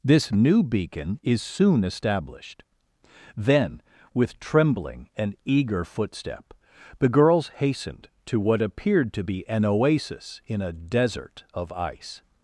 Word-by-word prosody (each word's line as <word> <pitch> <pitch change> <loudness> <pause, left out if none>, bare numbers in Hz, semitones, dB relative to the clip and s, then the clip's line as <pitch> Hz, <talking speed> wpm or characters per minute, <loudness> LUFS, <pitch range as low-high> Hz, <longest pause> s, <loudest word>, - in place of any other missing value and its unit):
This 145 +2 +5
new 140 - +5
beacon 95 - -4
is 120 -4 +1
soon 190 - +3
established. 95 - -5 0.7
Then, 140 +5 +2 0.3
with 125 -1 -1
trembling 110 - 0
and 105 -2 -4
eager 125 -10 +1
footstep, 80 - -8 0.5
the 130 - +4
girls 150 +4 +5
hastened 140 -2 -4 0.2
to 115 - -1
what 110 +2 +2
appeared 125 - 0
to 105 - -5
be 95 0 -6
an 110 -1 0
oasis 130 +9 0
in 105 -3 -4
a 90 -2 -5
desert 100 +9 -3
of 90 -1 -7
ice. 90 -1 -8
110 Hz, 130 wpm, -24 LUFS, 95-140 Hz, 0.7 s, This